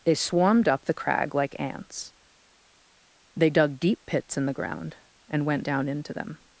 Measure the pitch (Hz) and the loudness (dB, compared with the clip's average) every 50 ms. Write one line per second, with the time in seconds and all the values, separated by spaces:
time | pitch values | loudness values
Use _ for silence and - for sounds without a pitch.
0 | _ 170 160 - - - 180 175 180 190 220 233 220 - 135 - _ - 156 - | _ 2 2 2 0 0 2 4 4 6 6 6 4 4 2 2 _ -4 -4 -2
1 | - 147 139 - - - - 143 139 139 - - - 135 - - - _ - - | -2 0 0 0 0 0 0 -2 -2 -2 -4 -6 -6 -6 -6 -10 -12 _ -14 -16
2 | - - _ _ _ _ _ _ _ _ _ _ _ _ _ _ _ _ _ _ | -16 -16 _ _ _ _ _ _ _ _ _ _ _ _ _ _ _ _ _ _
3 | _ _ _ _ _ _ _ - 165 160 147 165 151 147 139 131 - 185 233 _ | _ _ _ _ _ _ _ 2 2 4 6 4 4 4 0 0 0 0 0 _
4 | _ - - 135 - - - 143 135 139 131 - 90 87 - 78 - 156 - - | _ -4 -4 -4 -4 -4 -4 -2 -2 -2 -2 -4 -6 -6 -6 -8 -8 -10 -12 -14
5 | _ _ _ _ _ _ - 147 147 151 147 139 - - 143 135 135 143 139 147 | _ _ _ _ _ _ -2 -2 0 0 -2 -2 -2 -2 -2 -2 -2 -2 -4 -6
6 | 147 - - - 82 - 160 - _ _ _ _ | -8 -8 -8 -8 -8 -10 -12 -16 _ _ _ _